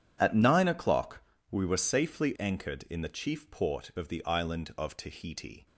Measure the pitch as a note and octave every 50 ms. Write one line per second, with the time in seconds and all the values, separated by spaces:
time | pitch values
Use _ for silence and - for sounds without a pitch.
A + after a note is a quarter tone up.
0 | _ _ _ - F#2+ F#2+ - A2 A2 B2+ D3+ F3+ F#3+ F3 B2+ - - A2 D2 B1+
1 | - - - - _ _ _ _ _ _ - G2 F#2+ E2+ F#2 F2+ - - - C3+
2 | D#3 E3 - - D3+ C#3+ - - G2+ G2+ F#2+ - - - C#2+ C2+ - - E2 E2
3 | D#2+ - - - - C#3+ D3+ D#3 - _ - - F#2+ D#2 C#2+ B1 - - _ -
4 | E2 - F2 D#2 - - E2+ E2+ E2+ E2 E2 E2 D#2+ - - - D2+ D2+ - -
5 | - D#2 - - - E2+ D#2 - - B1+ - - - _ _